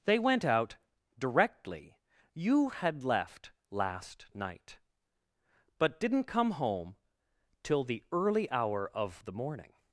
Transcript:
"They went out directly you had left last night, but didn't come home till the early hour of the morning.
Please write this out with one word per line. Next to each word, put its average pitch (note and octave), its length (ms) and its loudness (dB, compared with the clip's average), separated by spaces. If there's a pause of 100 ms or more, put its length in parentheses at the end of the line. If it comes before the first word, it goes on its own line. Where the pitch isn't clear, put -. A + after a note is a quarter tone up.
"They G#3+ 140 4
went B3+ 260 2
out A2+ 320 2 (420)
directly B2 800 0 (340)
you C4 360 2
had D#3+ 340 -4
left A2 480 -2 (180)
last F#2+ 640 -6
night, F#2+ 460 -10 (960)
but D#3+ 220 0
didn't B3+ 240 0
come A#3 280 0
home G2+ 440 -4 (680)
till C#3+ 200 0
the A#2+ 280 -4
early G#3 380 0
hour G#2+ 400 -2
of G2+ 360 -6
the G2 80 -10
morning. A#2+ 400 -8 (200)